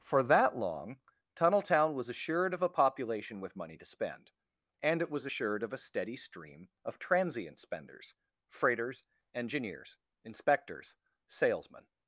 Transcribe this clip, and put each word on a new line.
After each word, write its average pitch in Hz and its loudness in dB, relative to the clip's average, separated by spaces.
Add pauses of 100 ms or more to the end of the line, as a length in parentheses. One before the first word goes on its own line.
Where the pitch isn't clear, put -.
For 135 4
that 165 6
long, 92 -4 (380)
Tunneltown 170 4
was 120 -4
assured 170 -2
of 170 -4
a 180 2
population 117 0
with 92 -8
money 80 -8
to - -18
spend. - -6 (500)
And 160 0
it 165 -2
was 139 -4
assured 107 -2
of 110 -6
a 131 -8
steady 104 -4
stream 80 -16 (160)
of - -8
transient 135 -2
spenders - -12 (320)
freighters, 123 -2 (300)
engineers, 117 -6 (240)
inspectors, - -2 (300)
salesmen. - -2 (180)